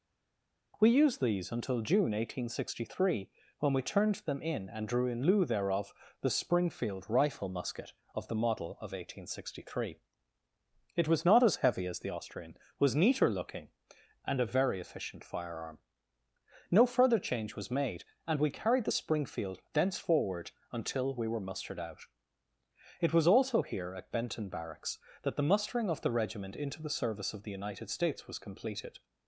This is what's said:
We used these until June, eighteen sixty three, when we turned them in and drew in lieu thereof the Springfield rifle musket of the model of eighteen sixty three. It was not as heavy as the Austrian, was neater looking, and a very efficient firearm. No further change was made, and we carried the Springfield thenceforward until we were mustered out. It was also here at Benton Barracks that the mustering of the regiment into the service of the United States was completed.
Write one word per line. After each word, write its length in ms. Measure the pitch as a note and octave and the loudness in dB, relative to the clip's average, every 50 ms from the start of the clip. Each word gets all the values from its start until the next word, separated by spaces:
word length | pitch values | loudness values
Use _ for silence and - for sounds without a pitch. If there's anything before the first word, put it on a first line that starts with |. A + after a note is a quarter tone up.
| _ _ _ _ _ _ _ _ _ _ _ _ _ _ - _ | _ _ _ _ _ _ _ _ _ _ _ _ _ _ 2 _
We 100 | G#3+ A#3 | 6 6
used 320 | A#3 C#4 D4+ C#4+ - - | 8 8 6 4 4 2
these 300 | C#3 A#2 G#2 F#2+ F2+ - | 2 2 2 0 -2 -2
until 300 | A#2 A#2+ - - B2+ A#2+ | -4 -4 -2 0 -2 -2
June, 320 | A2 G#2+ E3 G#3+ F3+ B2 G#2 | 2 2 2 2 4 2 0
eighteen 360 | G#2+ A2+ - - - B2 A2+ | 0 -2 -4 -4 -6 -6 -4
sixty 380 | - - B2 - - - A#2 | -4 -4 -6 -6 -6 -8 -8
three, 440 | - - - C#4 D4 - G#2 F#2+ _ _ _ _ _ _ _ | -8 -2 0 0 2 2 -2 -4 _ _ _ _ _ _ _
when 140 | - C#3+ C3+ | 0 2 2
we 80 | C3+ | 2
turned 360 | C3 - - G3+ G#3+ G#3+ G#3 | 0 2 2 2 2 2 0
them 260 | - _ - C#3 C#3 - | -2 _ -4 -4 -2 -2
in 260 | E3 D#3 A2+ F#2+ G2 | -4 -4 -4 -4 -6
and 200 | A2 A2 A2 G#2 | -4 -6 -2 0
drew 180 | A#2+ B2 B2+ | 0 0 2
in 160 | B2 A#2+ A#2+ C3 | 0 0 2 2
lieu 220 | E3 G#3 G#3 F3 | 4 4 4 4
thereof 480 | A#2+ A#2 G#2 G2 G2 F#2+ G2 G#2 - - _ - - _ _ | 2 2 0 2 2 0 0 -2 -6 -12 _ -20 -20 _ _
the 100 | - C3 | -2 0
Springfield 720 | - - - _ F3 F3 F3+ E3+ - - B2+ G#2+ G2 F#2+ F2+ - | 0 -2 -2 _ 2 2 2 0 -2 -2 -4 -4 -4 -6 -4 0
rifle 400 | A2+ B2+ C#3+ D3 - - - F#2+ | 2 2 2 2 0 -4 -6 -4
musket 440 | F#2 F2+ - - - - - - - _ _ _ _ | -4 -4 -6 -6 -8 -8 -12 -12 -18 _ _ _ _
of 140 | A2 G#2 - | -8 -4 -4
the 60 | A2+ | -2
model 440 | G#2+ A#2 A#2 A2+ - F2 E2+ - _ | 0 0 0 0 -2 -4 -8 -8 _
of 140 | A2 G2 - | -8 -8 -8
eighteen 320 | F#2 F2 - - G2+ F2+ | -8 -8 -10 -12 -12 -10
sixty 320 | - - - F#2 - - - | -10 -10 -10 -10 -12 -12 -12
three. 380 | - - - B2 A#2 F#2+ D#2 _ _ _ _ _ _ _ _ _ _ _ _ _ _ _ _ _ _ _ _ | -14 -6 -4 -4 -4 -4 -6 _ _ _ _ _ _ _ _ _ _ _ _ _ _ _ _ _ _ _ _
It 120 | - D#3 D3 | 0 2 2
was 160 | E3 - - | 2 4 6
not 180 | E3+ G3+ A#3+ | 6 8 8
as 140 | B3+ G#3 - | 6 4 4
heavy 300 | - - B2+ A2 F#2+ F2+ | 4 2 2 2 2 -4
as 120 | F2+ F2 - | -4 -4 -4
the 120 | - G2 | -4 -4
Austrian, 460 | F2+ E2+ - - - F#2 E2+ E2 E2+ _ - - _ _ | -4 -4 -8 -8 -10 -10 -10 -10 -16 _ -20 -20 _ _
was 160 | C#3 C3+ A2+ | 2 4 4
neater 340 | D3 F3 A#3+ C4+ - F3 C3 | 4 4 4 4 4 2 2
looking, 400 | G#2 F#2 E2+ - - F2+ E2 - _ _ _ _ - _ _ _ _ _ _ | 2 -2 -4 -4 -8 -10 -10 -12 _ _ _ _ -20 _ _ _ _ _ _
and 140 | - C#3 B2+ | -2 0 0
a 60 | B2 | 0
very 340 | G#2 G2+ C3 C3+ C3 G#2 F#2 | 2 2 2 2 2 0 -2
efficient 440 | E2+ - - F#2+ - - - E2 - | -4 -8 -10 -10 -10 -10 -10 -14 -12
firearm. 540 | - - F2+ F2 E2+ E2+ E2 E2 D#2+ D#2 - _ _ _ _ _ _ _ _ _ _ _ _ _ _ - - - _ | -6 -6 -6 -4 -4 -6 -6 -8 -8 -10 -16 _ _ _ _ _ _ _ _ _ _ _ _ _ _ -20 -20 -4 _
No 160 | E3 G3 B3 | 6 6 6
further 320 | B3 - - B3+ B3+ A#3 G3 | 6 6 4 4 6 4 2
change 360 | - - C3 A2+ A2 G#2 - | 2 -2 -2 -2 -2 -4 -6
was 160 | A#2 G2 - | -6 -6 -2
made, 340 | B2+ C#3 C#3+ A2+ F2+ F2 - _ _ _ _ | -2 -2 -2 -2 -4 -6 -12 _ _ _ _
and 140 | - D#3+ C3+ | -2 0 2
we 100 | D3+ D3 | 2 0
carried 340 | - - - A3 B3 C4+ G#3+ | 0 -2 0 2 2 2 2
the 80 | B3 | -2
Springfield 720 | - - - - D#3 D3+ C#3+ - - - G2+ F#2+ F#2 - _ _ | -2 -4 -2 0 0 0 0 -2 -4 -4 -4 -4 -6 -10 _ _
thenceforward 800 | _ D3+ F3 G3 F3+ - - - E3 D3 A2+ G2 F2+ F2 E2+ - _ _ _ _ | _ 0 0 0 -2 -4 0 2 2 2 2 0 -4 -4 -6 -10 _ _ _ _
until 440 | - A#2 A2+ - - C3 B2+ C3+ C3 | -6 -6 -6 -2 -2 -2 -2 -2 -2
we 120 | A#2+ A2+ | -2 -2
were 140 | A2 A2+ A2 | -2 -2 -2
mustered 380 | G2 F#2+ - - - - G2 F2 | -4 -6 -6 -8 -8 -8 -6 -6
out. 220 | E2+ E2 D#2+ - - _ _ _ _ _ _ _ _ _ _ _ _ _ _ _ - - - _ | -6 -8 -10 -14 -18 _ _ _ _ _ _ _ _ _ _ _ _ _ _ _ -20 -20 -4 _
It 120 | E3 D#3 | 0 4
was 140 | E3 E3 D3 | 4 4 6
also 360 | E3 G3 B3 F3 - - G3 | 6 6 6 4 4 0 0
here 320 | C#3 - A#2+ F#2+ F2+ F2+ F#2 | 0 0 -4 -4 -4 -4 -8
at 160 | F#2 - _ | -10 -10 _
Benton 380 | - A#2 B2 A#2 - - G#2 F#2+ | -4 -4 -2 -2 -4 -6 -6 -4
Barracks 500 | F#2+ F2 E2 E2 D#2 - - - - - _ - - - | -4 -6 -6 -8 -10 -8 -8 -10 -10 -10 _ -20 -20 -4
that 140 | - C#3 - | -4 -2 0
the 60 | - | 0
mustering 460 | C#3+ D3 F#3+ G#3+ - - - A#3+ A3+ G3 | 2 2 2 2 0 -4 -2 -2 0 0
of 140 | D#3+ - | -2 0
the 80 | - C#3 | -2 0
regiment 440 | A#2 A#2+ A2 G#2 - G#2 G2 F#2+ - | 0 0 0 0 -4 -8 -8 -8 -6
into 280 | - D3 C#3 - - | -6 -6 -6 -6 -6
the 80 | D3+ D3 | -8 -6
service 420 | - - C3+ A#2 G#2+ G2 F#2+ - | -4 -2 -2 -2 -2 -4 -6 -6
of 100 | - G2+ | -6 -6
the 80 | - A2 | -8 -8
United 380 | G2 F#2+ G2+ G#2 G2+ - A#2 G#2+ | -6 -6 -6 -6 -6 -8 -8 -10
States 380 | - - F3 E3 C#3 - - | -2 0 0 0 0 -4 -10
was 120 | - A2 - | -12 -12 -10
completed. 600 | - - F#3+ - - - G#2 - - - _ - _ _ _ _ _ | -10 -10 -12 -8 -8 -6 -6 -6 -10 -12 _ -16 _ _ _ _ _